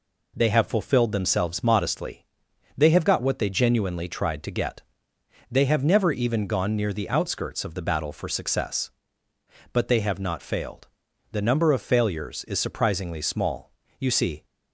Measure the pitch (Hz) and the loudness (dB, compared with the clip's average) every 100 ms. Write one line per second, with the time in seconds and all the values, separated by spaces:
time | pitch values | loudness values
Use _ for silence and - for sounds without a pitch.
0 | _ _ _ - 117 113 104 113 - 127 | _ _ _ 0 4 4 2 -2 2 2
1 | 117 101 90 107 87 85 117 110 80 - | 4 0 0 0 -2 0 2 2 2 -4
2 | 69 - _ _ _ _ _ - 156 170 | -8 -10 _ _ _ _ _ 2 4 4
3 | 160 156 127 131 104 92 120 120 98 87 | 4 2 0 0 -2 2 2 2 0 -2
4 | 85 - 87 76 104 90 80 - _ _ | -6 -2 -2 -2 -6 -4 -4 -6 _ _
5 | _ _ _ _ _ 120 131 147 143 202 | _ _ _ _ _ 0 2 2 4 4
6 | 190 - 120 113 98 101 98 107 104 98 | 2 0 0 0 0 0 0 0 0 -2
7 | 98 131 175 - 73 - 90 87 85 80 | -2 -2 -2 -6 -6 -6 -8 -4 -2 -2
8 | 78 - 92 - 87 - 69 - - _ | -4 -8 -8 -6 -4 -4 -4 -6 -8 _
9 | _ _ _ _ _ - - 120 117 120 | _ _ _ _ _ -20 -4 -2 0 0
10 | 104 90 95 85 - 98 69 - - _ | 0 -2 -4 -4 -4 -4 -4 -10 -20 _
11 | _ _ _ 107 104 143 160 131 - 123 | _ _ _ -2 0 2 2 2 2 2
12 | 113 80 67 - - 101 104 - 113 92 | 2 -2 -6 -10 -6 -4 -4 0 0 0
13 | 90 82 - 107 92 67 - _ _ _ | -4 -4 -4 -2 -2 -2 -12 _ _ _
14 | 131 - 101 73 _ _ _ | -2 0 -2 -4 _ _ _